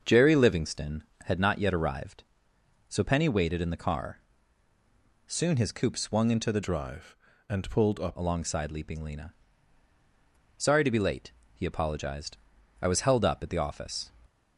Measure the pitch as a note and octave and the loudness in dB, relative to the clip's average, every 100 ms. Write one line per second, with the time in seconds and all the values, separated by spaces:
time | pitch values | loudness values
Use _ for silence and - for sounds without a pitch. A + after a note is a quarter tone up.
0 | - A2+ D3 D3+ A#2+ F2+ D2+ - D2 D#2 | 6 6 8 8 6 4 -4 -6 -6 -8
1 | - _ - F2 G2 G2+ G2 F2+ D#2 C2+ | -10 _ -4 0 0 2 0 0 -2 -4
2 | - - _ _ _ _ _ _ _ - | -12 -16 _ _ _ _ _ _ _ -4
3 | F#2+ C3+ D#3+ G#2 E2 E2+ E2+ E2+ - D2 | 0 2 2 2 0 0 -2 -2 -2 -4
4 | - - _ _ _ _ _ _ _ _ | -6 -14 _ _ _ _ _ _ _ _
5 | _ _ _ - E3+ C3+ G2 - A#2+ - | _ _ _ -2 0 2 0 0 -2 -2
6 | - G#2+ A2+ A2+ A#2 G#2 F#2+ E2 C2+ C#2 | -2 0 2 0 0 -2 -2 -4 -4 -12
7 | - _ _ _ - G2 - - G#2+ G#2 | -18 _ _ _ -6 -6 -2 2 2 0
8 | F2+ - F2 E2+ D#2 E2 D2+ D2+ - D#2 | -6 -4 -2 -2 -2 -4 -4 -8 -8 -10
9 | D#2 D2 D#2 _ _ _ _ _ _ _ | -8 -10 -12 _ _ _ _ _ _ _
10 | _ _ _ _ _ _ - D3+ C#3 A2+ | _ _ _ _ _ _ 2 4 4 2
11 | F#2 C2 - - - _ F2 - D#2 D2+ | 2 -2 -10 -20 -20 _ -6 -2 -4 -4
12 | C#2+ C#2+ - - _ _ _ _ F2+ F2+ | -6 -8 -12 -18 _ _ _ _ -2 0
13 | - B2+ G2 C#2 D#2 E2+ D2 - - - | 2 2 2 0 -4 -4 -4 -8 -10 -10
14 | - - - _ _ | -12 -18 -20 _ _